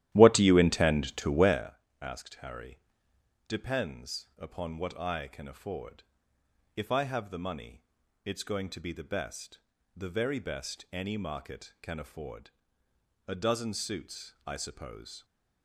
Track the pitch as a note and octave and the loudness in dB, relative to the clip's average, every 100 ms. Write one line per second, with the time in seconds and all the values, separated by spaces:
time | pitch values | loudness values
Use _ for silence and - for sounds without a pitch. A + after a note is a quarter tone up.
0 | _ G#2 A2+ A2 G2 F2+ F2 - E2 D2+ | _ 12 12 12 8 10 8 6 4 4
1 | C#2+ - D#2 C#2+ G2 C2+ A1 _ _ _ | -2 -6 -2 4 6 4 -2 _ _ _
2 | C2 B1 - - C2 A#1+ B1 B1+ _ _ | -12 -12 -16 -16 -14 -14 -16 -20 _ _
3 | _ _ _ _ _ G#2+ B2 C3+ F2+ B1+ | _ _ _ _ _ -8 -4 -4 -4 -10
4 | B1 - - - - - E2+ D#2+ F2 - | -12 -14 -14 -18 -14 -8 -8 -6 -8 -6
5 | F2+ E2 C#2 - C#2 C#2 G#2 E2+ A#1+ - | -6 -6 -8 -14 -16 -12 -10 -10 -10 -18
6 | _ _ _ _ _ _ _ - G#2 C3 | _ _ _ _ _ _ _ -12 -4 -2
7 | C#3 B2+ G#2 F2+ F#2 D#2 A#1 B1 _ _ | -2 -6 -6 -8 -6 -8 -12 -20 _ _
8 | _ _ G2+ F#2+ - G2+ F#2+ - F2 D#2 | _ _ -10 -8 -6 -4 -6 -8 -10 -10
9 | D2+ G2 B1 - - - _ _ _ - | -6 -6 -6 -12 -18 -20 _ _ _ -12
10 | F#2 F2 B2 C#3 E2+ C#2 - - - F#2 | -6 -2 -2 -4 -6 -8 -10 -14 -10 -8
11 | F#2+ G#2+ E2 C#2+ - C2+ - _ - D#2+ | -6 -4 -6 -8 -10 -16 -16 _ -12 -10
12 | D2+ - C#2 A1 - _ _ _ _ _ | -10 -12 -12 -14 -20 _ _ _ _ _
13 | _ _ - F#2+ A2+ A#2 A#2 G2+ - F#2+ | _ _ -12 -2 -2 0 -4 -8 -6 -8
14 | - - - _ - C#2+ - - C2 A1 | -8 -18 -18 _ -12 -10 -10 -12 -14 -14
15 | A1+ - _ _ _ _ | -16 -18 _ _ _ _